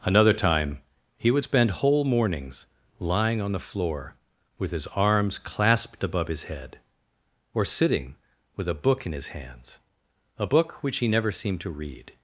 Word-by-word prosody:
Another 105 +3 +7
time, 75 -8 +1 0.4
he 115 - +2
would 140 +3 +3
spend 120 -7 +3
whole 145 +7 +3
mornings 90 - -1 0.3
lying 110 +6 +1
on 100 0 -3
the 95 - -5
floor, 80 -8 -5 0.4
with - - -2
his - - -4
arms 100 0 +2
clasped 115 +1 +1
above 90 -2 -1
his 80 -2 -4
head, - - -11 0.8
or - - +2
sitting 65 +1 +1 0.4
with 95 -2 -5
a 85 - -1
book 130 - +1
in - - -4
his 70 -1 -6
hands, 60 -1 -13 0.6
a - - -1
book 160 +2 +2
which 140 -2 -1
he 120 - +1
never 110 0 +2
seemed 95 -4 -3
to 95 - -6
read. 75 -5 -10
100 Hz, 165 wpm, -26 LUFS, 80-115 Hz, 0.8 s, Another